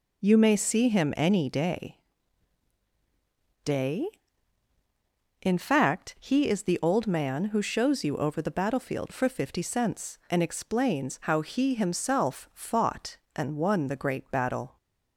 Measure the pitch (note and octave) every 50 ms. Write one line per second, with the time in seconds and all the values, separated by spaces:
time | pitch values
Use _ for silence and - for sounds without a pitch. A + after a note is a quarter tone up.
0 | _ _ _ _ - G3 A3 A3 A3 A3 G#3+ G3 - - - A3 A#3+ B3+ G#3 G3
1 | D#3 C#3+ - - D3 F3 G#3+ F#3+ D3 B2+ - C3+ D#3 F3+ D#3+ - - - - _
2 | _ _ _ _ _ _ _ _ _ _ _ _ _ _ _ _ _ _ _ _
3 | _ _ _ _ _ _ _ _ _ _ _ _ _ D3+ C#3+ C3+ C3 C3+ D3 G#3
4 | D#4 G#4 - _ _ _ _ _ _ _ _ _ _ _ _ _ _ _ _ _
5 | _ _ _ _ _ _ _ _ - F#3+ F3+ E3+ - - C4+ D4+ A3+ C#3 D3+ -
6 | _ - - - - - C4 C#4+ C#4+ - G#3 F#3 - - F3 - - E3 F#3 A#3
7 | A3+ A3+ F3 D#3+ D3 C3 C3 D3 G3 G#3+ G#3+ G#3 G#3 - - A3 A#3 C#4+ C#4+ B3+
8 | - D3 C#3 - - D3+ - - D#3 D#3+ - F3+ F#3 G#3+ B3+ B3 - - - -
9 | - - - - B3+ B3+ - - - - - F3+ E3+ - - A#3+ A#3+ G3 - -
10 | - - - _ _ _ F3 F3 E3+ E3 - - - _ G#3+ A#3 C4+ B3+ F3 C3+
11 | C#3+ - - - - - D#3+ D#3 D#3 - - - C4 C4+ C4 G#3+ A3 F3 F3 -
12 | - - C4+ C4+ F3+ C3 - - - _ _ - - - - A#3 G3+ C3+ - -
13 | - - - _ _ _ _ - D3+ D3+ D3+ D3 D#3+ F#3+ G#3+ F3+ C#3+ C3 C#3+ C3+
14 | - C#3+ C3 C3 - _ - C3 B2+ B2+ B2+ A#2+ A#2+ - _ _ _ _ _ _
15 | _ _ _